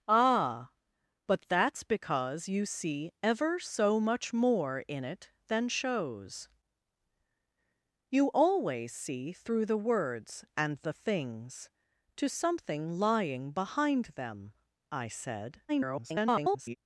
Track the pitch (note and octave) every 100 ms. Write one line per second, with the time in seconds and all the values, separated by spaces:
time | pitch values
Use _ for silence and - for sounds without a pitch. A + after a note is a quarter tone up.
0 | - A3+ B3+ A#3+ C#3 A#2 B2+ _ _ _
1 | _ _ - F#3+ _ F3 A#3+ - - G#3+
2 | - C#3+ B2+ D#3 G3 G3 - - E3 C#3+
3 | D#3 _ G#3+ A3+ D#4 F4 - - G#3 G#3+
4 | A3 A#3+ - A#3 B3 A3+ C#3 C3 - C#3+
5 | B2+ F3 - _ _ A3 A#3+ - C4 A#3+
6 | D3+ G#2+ F#2+ - - _ _ _ _ _
7 | _ _ _ _ _ _ _ _ _ _
8 | _ C4 C#4 - E4 G4 G3 B2 A#2 -
9 | - B2+ C#3 F#3 - A3+ G#3+ A3 G#3+ A3+
10 | C#3+ A#2+ A2 - - - D3+ D3 D#3+ -
11 | - G3 B2+ A2+ A#2+ - - _ _ _
12 | _ - C#4+ - E4+ F4 - D3+ D#3+ E3+
13 | G#3+ A3+ E3+ B2+ C#3 D3+ F#3+ - D4 C4+
14 | - - B2 G#2 G2+ _ _ _ _ C#3+
15 | A#2 - C#3 A2 A2 - - D4 C3+ C3
16 | A2+ D#3+ A3 A3 A3 G4+ - A#2+